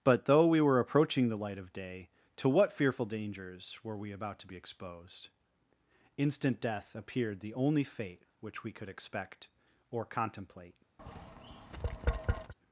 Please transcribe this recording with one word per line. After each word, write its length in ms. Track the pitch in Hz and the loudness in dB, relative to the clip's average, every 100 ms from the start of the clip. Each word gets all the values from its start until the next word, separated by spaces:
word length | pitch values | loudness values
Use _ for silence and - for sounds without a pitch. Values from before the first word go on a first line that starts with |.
But 220 | - 120 | 6 4
though 220 | - 147 165 | 6 6 8
we 140 | 160 | 6
were 180 | 147 127 | 6 4
approaching 500 | 113 143 151 139 120 | 4 4 4 4 2
the 80 | 107 | 0
light 200 | 104 98 | -6 -8
of 160 | 92 | -10
day, 360 | - 92 92 92 _ _ - | -10 -10 -10 -14 _ _ 0
to 120 | 139 | 4
what 240 | 147 202 | 6 4
fearful 320 | - 139 123 | 4 2 2
dangers 760 | 110 110 107 98 92 92 - - | -4 -4 -6 -8 -12 -14 -16 -12
were 140 | 113 104 | -10 -8
we 140 | 104 | -10
about 280 | 98 104 95 | -8 -8 -10
to 80 | 90 | -14
be 80 | |
exposed? 760 | 90 - - 92 87 87 - - _ _ _ _ _ _ _ _ - | -14 -14 -12 -14 -14 -18 -20 -20 _ _ _ _ _ _ _ _ -2
Instant 420 | 147 - 139 110 | -2 2 -2 0
death 360 | 120 104 - | -2 -4 -8
appeared 440 | 113 - 131 113 98 | -14 -6 -2 -2 -4
the 140 | 107 | -8
only 300 | 127 139 151 | 0 2 2
fate 400 | 139 - 98 87 _ _ | 0 -6 -10 -10 _ _
which 240 | 107 - | -12 -10
we 80 | 113 | -12
could 180 | - 98 | -10 -14
expect 580 | 92 - 104 92 - - _ _ _ _ | -12 -8 -8 -8 -14 -20 _ _ _ _
or 140 | 120 | -6
contemplate. 680 | 107 - 110 - 92 - 87 _ _ _ - - - - - - - - - - - - - - - - _ | -4 -2 -2 -4 -16 -16 -20 _ _ _ -18 -16 -18 -20 -20 -20 -18 -8 -8 -2 0 0 -2 -2 -6 -18 _